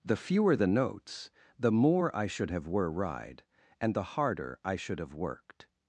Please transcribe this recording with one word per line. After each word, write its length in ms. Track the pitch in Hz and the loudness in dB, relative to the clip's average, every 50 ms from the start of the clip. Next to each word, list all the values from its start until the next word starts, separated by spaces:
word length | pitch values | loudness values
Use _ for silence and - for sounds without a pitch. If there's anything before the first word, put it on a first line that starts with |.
| _ | _
The 120 | - 110 | 0 -2
fewer 400 | - - - 180 208 214 196 151 | -2 0 0 2 4 4 4 4
the 120 | 113 101 | 6 4
notes, 600 | 90 98 127 131 - - - _ - - - - - _ _ _ _ _ - | 4 4 4 2 0 -4 -10 _ -14 -14 -14 -14 -18 _ _ _ _ _ 0
the 120 | 117 117 | 2 4
more 440 | 110 113 123 151 175 185 175 - - | 4 6 6 6 4 4 2 0 0
I 120 | 104 107 | -2 -4
should 220 | 95 - - 104 82 | -2 -2 -4 -2 -2
have 180 | 90 85 71 | -2 -4 -4
were 220 | 80 87 101 92 82 | -2 0 0 0 0
ride, 540 | 78 90 98 87 71 58 53 52 65 - _ _ _ _ _ _ _ _ | -2 -2 -4 -4 -4 -8 -10 -12 -16 -18 _ _ _ _ _ _ _ _
and 120 | 117 110 98 | -2 -2 0
the 220 | 104 95 - - | -2 -4 -4 -4
harder 420 | 151 147 131 101 - 69 62 64 _ - | -2 -2 -2 -2 -4 -6 -10 -10 _ -4
I 120 | 92 95 | -4 -4
should 220 | 87 - - 98 80 | -4 -4 -6 -6 -6
have 160 | 82 67 71 | -6 -10 -8
worked. 520 | 76 90 76 62 - _ - - _ - _ _ _ _ | -6 -6 -6 -6 -10 _ -20 -20 _ -20 _ _ _ _